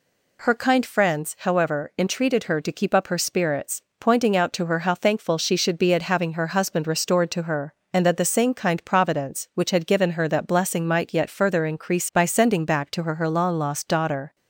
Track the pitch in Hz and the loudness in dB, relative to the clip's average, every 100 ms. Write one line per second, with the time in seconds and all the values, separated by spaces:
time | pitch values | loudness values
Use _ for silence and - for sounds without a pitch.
0 | _ _ _ _ - 233 254 262 247 - | _ _ _ _ -2 0 2 2 2 2
1 | 196 151 156 - 190 180 160 147 147 - | 2 2 -4 -4 0 2 2 -2 -4 -4
2 | 185 - 254 233 - 156 165 - 196 190 | -4 0 0 0 0 -2 -4 -4 2 2
3 | - 175 - 180 165 143 - - _ _ | 0 -4 -2 -2 0 -2 -4 -12 _ _
4 | - 240 233 190 175 - 170 165 175 180 | 2 2 2 2 0 -2 -2 -2 0 0
5 | 208 214 - 165 - 180 - 170 180 170 | 0 0 -2 -2 0 0 0 0 2 2
6 | 170 180 170 160 160 190 196 170 156 160 | 0 -2 -2 -4 -2 -2 0 -2 -2 -4
7 | - 180 170 175 165 151 139 _ _ 185 | 0 0 2 -4 -4 -4 -6 _ _ 2
8 | 175 170 175 - 240 254 190 165 - 185 | 2 2 0 2 0 0 -2 -2 0 2
9 | 180 147 135 - - - 175 185 160 196 | 2 -2 -4 -10 -6 -4 0 0 2 2
10 | 180 165 160 156 - 175 185 180 165 165 | 2 0 0 -2 0 0 0 -2 0 0
11 | - 165 151 - 196 180 156 156 - 180 | 0 -2 -4 0 0 2 -2 -6 -2 -2
12 | - 180 175 - 233 190 156 151 143 - | 0 0 2 4 4 2 0 -2 -2 -6
13 | 165 156 160 165 180 165 147 143 - 165 | -4 -2 0 0 0 0 -2 -4 -2 -2
14 | 160 139 143 _ | 0 -4 -6 _